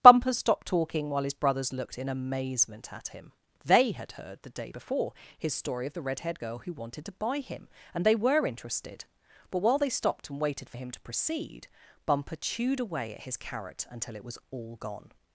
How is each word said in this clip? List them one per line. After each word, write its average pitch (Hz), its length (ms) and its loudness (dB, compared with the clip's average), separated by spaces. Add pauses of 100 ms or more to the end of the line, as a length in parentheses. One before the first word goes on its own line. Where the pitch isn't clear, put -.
Bumper 247 300 12
stopped - 320 0
talking 160 460 -2
while 139 120 -2
his 139 120 -4
brothers 135 360 0
looked 127 280 -6
in 131 100 -4
amazement 131 840 -2
at - 180 -12
him. - 240 -16 (300)
They 214 280 4
had 117 220 -10
heard 98 280 -14
the - 80 -16
day 117 220 -10
before 135 420 -4 (260)
his 156 160 -4
story 127 320 -4
of 143 60 -6
the 170 100 -8
red 135 180 -4
haired 170 200 -6
girl 117 220 -8
who 175 140 -10
wanted 123 320 -10
to 196 60 -6
buy 262 280 -4
him, - 280 -10 (280)
and 175 100 0
they 220 80 6
were 247 320 2
interested. 117 600 -8 (440)
But 185 140 -2
while 254 160 4
they 285 100 2
stopped - 400 -2
and 143 100 -6
waited 147 300 -2
for - 80 -12
him 127 160 -8
to - 80 -14
proceed, - 680 -6 (380)
Bumper 143 300 0
chewed 254 460 -2
away 135 320 -4
at - 100 -14
his 131 140 -8
carrot - 520 -10
until 113 280 -8
it 104 80 -12
was 120 120 -10 (140)
all 117 240 -8
gone. 101 360 -10 (220)